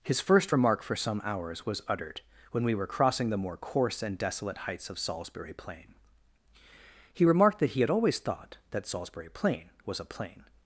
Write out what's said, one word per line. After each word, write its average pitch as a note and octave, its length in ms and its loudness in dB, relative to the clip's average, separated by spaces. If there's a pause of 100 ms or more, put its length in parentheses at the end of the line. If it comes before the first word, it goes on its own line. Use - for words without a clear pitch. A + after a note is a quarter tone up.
His - 180 0
first - 320 4
remark B2 320 4
for - 120 -4
some G#2+ 300 -4
hours F2+ 420 -6
was G#2 220 -4
uttered E2 320 -4 (320)
when A#2 100 0
we A#2 120 2
were G2 120 -2
crossing B2+ 440 2
the G#2 60 0
more F#2 200 -4
coarse - 440 -2
and G2+ 160 -4
desolate G2 420 -6
heights - 300 -8
of F#2 100 -10
Salisbury E2 540 -8
Plain. - 420 -16 (1160)
He F3 120 4
remarked F3+ 360 6
that C#3 120 2
he C3 100 0
had A#2 80 6
always G3+ 300 2
thought - 380 -6 (140)
that G2+ 140 -4
Salisbury F2 460 -8
Plain E2+ 400 -2 (140)
was F#2+ 140 -6
a F2 60 -10
plain. - 420 -12 (180)